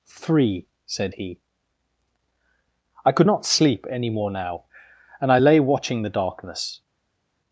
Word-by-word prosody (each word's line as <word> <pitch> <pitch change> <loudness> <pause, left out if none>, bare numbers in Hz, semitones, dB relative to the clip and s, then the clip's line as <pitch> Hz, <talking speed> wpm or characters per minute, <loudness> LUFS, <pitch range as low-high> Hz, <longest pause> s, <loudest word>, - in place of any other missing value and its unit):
"Three," 125 - -1 0.2
said 95 -1 -5
he. 90 -4 -11 1.7
I - - +5
could - - +5
not - - +2
sleep 135 -11 +3
any 120 -2 -4
more 105 -2 -3
now, 90 -3 -8 0.6
and 135 -2 +1
I 125 - +7
lay 150 +5 +7
watching 130 -4 -1
the 105 - -5
darkness. 90 -1 -6
115 Hz, 130 wpm, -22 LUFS, 95-135 Hz, 1.7 s, I